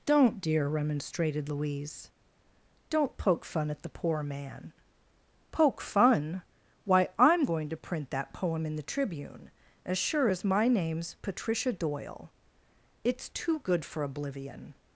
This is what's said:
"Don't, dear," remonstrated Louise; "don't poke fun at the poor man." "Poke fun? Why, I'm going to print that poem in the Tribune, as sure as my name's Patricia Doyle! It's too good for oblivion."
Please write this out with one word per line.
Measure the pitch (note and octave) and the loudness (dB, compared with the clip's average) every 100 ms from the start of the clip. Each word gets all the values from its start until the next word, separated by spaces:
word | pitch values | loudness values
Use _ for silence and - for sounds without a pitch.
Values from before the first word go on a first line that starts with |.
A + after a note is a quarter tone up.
| - | 4
"Don't, | D4 B3+ - | 6 6 4
dear," | D#3+ D#3 C#3+ | 0 2 2
remonstrated | D3+ D3+ D3 - - D#3+ D3 C#3+ | 0 0 -2 -4 -2 0 0 -4
Louise; | D3 D3 C#3+ D3 - - _ _ _ _ _ _ _ _ | -4 -4 -4 -8 -12 -18 _ _ _ _ _ _ _ _
"don't | D#4 D4 - | 0 0 2
poke | G3+ F3 | 2 2
fun | - D#3+ D3+ | 0 -4 -2
at | D3 | -6
the | D#3 | -10
poor | - E3+ D#3 | -4 -2 -2
man." | C#3+ C#3+ C#3 A#2+ D#3+ _ _ _ _ _ _ _ _ | -4 -8 -10 -12 -14 _ _ _ _ _ _ _ _
"Poke | - D4+ - | 4 4 4
fun? | - G3+ B3 F#3+ D3+ F3+ - _ _ _ | -2 4 6 6 0 -6 -10 _ _ _
Why, | - F#3 - - | 2 4 4 6
I'm | C4+ F4 | 6 6
going | C4+ E3 D3+ | 2 0 -2
to | D#3+ | -8
print | - D#3+ C#3 | -6 -6 -4
that | C3+ - | -6 -6
poem | - F3 D#3+ | -4 -2 0
in | D#3 D#3 | -2 -4
the | |
Tribune, | - - B3+ D#3 - - - _ _ _ | -4 -2 -2 -4 -10 -14 -20 _ _ _
as | - F#3 | -4 -2
sure | - D#4 A#3+ | 0 2 2
as | F#3 | 2
my | G3 F#3+ A#3 | 0 2 4
name's | A#3 E3 D#3+ E3+ - | 2 0 -4 -6 -8
Patricia | - - - A3+ B3+ | -8 -6 -4 -2 -2
Doyle! | G3 D#3+ D3 A2+ - D#3+ _ _ _ _ _ _ _ | -2 -4 -4 -8 -12 -16 _ _ _ _ _ _ _
It's | B3 B3 - | -2 -2 -10
too | - - D#4 | -6 -2 -2
good | - F3 | 0 -2
for | - D#3+ | -2 -4
oblivion." | C#3 C#3 C#3+ C3+ C3+ B2+ C#3 - _ | -4 -4 -6 -6 -10 -12 -14 -18 _